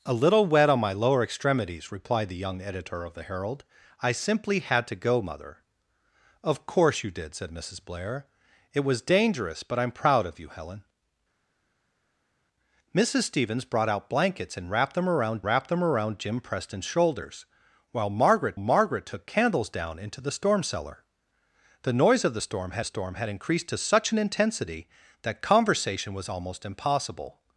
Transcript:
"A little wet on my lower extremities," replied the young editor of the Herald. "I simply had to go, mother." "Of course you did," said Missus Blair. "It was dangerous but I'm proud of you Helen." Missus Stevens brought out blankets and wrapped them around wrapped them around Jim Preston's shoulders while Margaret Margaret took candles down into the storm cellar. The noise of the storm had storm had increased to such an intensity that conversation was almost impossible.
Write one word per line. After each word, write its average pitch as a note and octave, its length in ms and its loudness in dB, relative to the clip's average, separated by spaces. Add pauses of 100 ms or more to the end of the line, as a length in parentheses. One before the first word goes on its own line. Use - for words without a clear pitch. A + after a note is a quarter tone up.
"A C3 100 0
little F3+ 320 6
wet D3+ 220 6
on C3+ 100 6
my G#2 140 0
lower A#2+ 280 2
extremities," G#2+ 680 -2
replied G#2+ 380 -2
the F2+ 120 -8
young F#2+ 180 -6
editor F#2 460 -8
of E2+ 80 -14
the E2 80 -14
Herald. G2 440 -8 (360)
"I B2 120 0
simply G#3 460 -2
had A#2+ 280 0
to A2+ 80 -8
go, A#2 260 0
mother." D2 400 -12 (800)
"Of D#3 220 0
course D#3+ 380 4
you G#2 80 -6
did," E2 240 -10
said E2+ 160 -10
Missus E2 280 -12
Blair. F#2+ 460 -10 (480)
"It C#3+ 60 0
was C3+ 240 0
dangerous E3+ 580 2
but - 160 -4
I'm A#2+ 140 -2
proud B2+ 340 2
of E2+ 140 -10
you D#2 100 -14
Helen." F#2+ 360 -12 (2000)
Missus A3+ 320 2
Stevens A#2+ 400 0
brought A2 240 2
out G#2 220 -2
blankets D#3+ 480 -2
and F2 120 -8
wrapped A#2 260 0
them F3+ 120 0
around A2+ 380 0
wrapped A2+ 260 2
them F3 120 2
around A2 400 0
Jim A2+ 200 -2
Preston's F#2+ 440 -6
shoulders C3 640 -2 (440)
while G#2 200 -2
Margaret B2+ 480 4
Margaret C3 480 0
took - 200 -12
candles G3+ 440 0
down E2 300 -6
into G2+ 220 -12
the C3+ 100 -6
storm G3 320 0
cellar. - 400 -8 (800)
The B2+ 100 0
noise F#3 300 6
of D#3 100 0
the G#2+ 80 -4
storm F#2 320 -6
had A2+ 140 -4
storm F#2 320 -6
had A2 140 -4
increased C3 400 -2
to G#2+ 100 -4
such - 360 2
an A3 40 2
intensity G3+ 680 -2 (360)
that A2 180 -6
conversation F3 720 2
was G2 160 -8
almost F2+ 340 -8
impossible. G2+ 800 -4 (140)